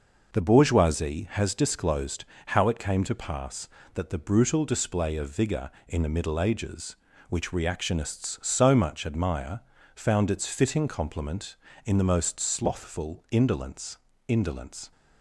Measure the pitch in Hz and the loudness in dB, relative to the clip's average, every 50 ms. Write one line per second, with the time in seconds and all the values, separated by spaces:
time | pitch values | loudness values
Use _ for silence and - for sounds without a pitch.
0 | _ _ _ _ _ _ - 90 85 95 110 135 147 143 123 107 87 82 73 - | _ _ _ _ _ _ -2 -2 4 8 8 8 8 8 6 6 6 6 2 0
1 | 82 73 73 87 98 - - 104 104 95 - - 147 - - - - 85 76 71 | -4 -4 -6 -8 -10 -6 -2 -2 -2 -2 0 -2 -2 -2 -2 -2 -2 0 0 0
2 | 69 67 - - - - - - - - - 107 95 113 113 - - 107 95 95 | -4 -6 -8 -12 -14 -20 -20 -20 -12 0 2 2 4 2 0 -2 -2 0 0 0
3 | 95 - 120 - - - 80 69 67 67 - - - - - - - - - - | 0 0 -4 -6 -6 -8 -8 -8 -8 -10 -12 -14 -16 -16 -20 -20 -20 -10 -8 -8
4 | 90 - - 85 - - 101 110 123 - - 156 151 131 123 - - - - 87 | -6 -6 -6 -8 -2 2 4 4 4 4 2 0 0 0 -2 -2 -2 -4 -2 -2
5 | 82 80 78 78 73 71 71 - 113 110 98 65 64 67 - - _ - - 87 | 0 0 -2 -4 -4 -4 0 -2 0 0 0 -6 -6 -10 -16 -20 _ -4 -2 0
6 | 80 76 76 85 82 80 76 80 90 107 117 110 - 73 - 82 - - - _ | 0 2 0 0 0 0 0 0 0 0 0 -2 -4 -10 -10 -12 -14 -14 -16 _
7 | _ _ _ - - _ - 85 - - - 87 82 85 92 - - - 95 80 | _ _ _ -20 -8 _ -4 -4 -2 -2 -2 0 0 0 -2 -2 -2 -2 -2 -2
8 | 73 - - - - - - - - - - - 127 135 135 123 92 76 - - | -2 -4 -8 -10 -10 -12 -12 -8 -6 -4 2 4 6 6 8 6 4 2 -4 -8
9 | - 82 71 80 90 92 85 71 65 69 95 113 _ _ _ _ - _ _ - | -10 -6 -4 -2 -2 0 -2 -2 -4 -8 -10 -12 _ _ _ _ -20 _ _ -4
10 | - - 107 104 104 90 98 - - - - - 135 - - 156 156 143 - - | 0 2 2 2 2 2 0 -2 -4 -10 0 0 0 2 2 -2 -2 -2 -2 -4
11 | 80 76 - 82 73 73 82 98 - - - _ _ - - - _ - 98 98 | -6 -4 -4 -6 -6 -4 -6 -6 -8 -12 -18 _ _ -20 -20 -14 _ 0 2 4
12 | 95 92 90 87 87 - - - - - - - 120 123 - - - - - 92 | 4 4 4 2 2 -2 -6 -6 -6 -4 -4 -2 -2 -2 -2 -4 -12 -12 -8 -8
13 | 78 78 90 - _ _ 110 113 127 120 98 69 65 67 - - - - - _ | -8 -8 -8 -12 _ _ 2 2 4 2 2 -2 -4 -10 -12 -12 -14 -14 -16 _
14 | _ _ _ _ _ - 117 113 101 82 67 62 62 - - - - - _ _ | _ _ _ _ _ -2 0 0 0 -2 -4 -8 -12 -14 -16 -18 -18 -18 _ _
15 | _ _ _ _ | _ _ _ _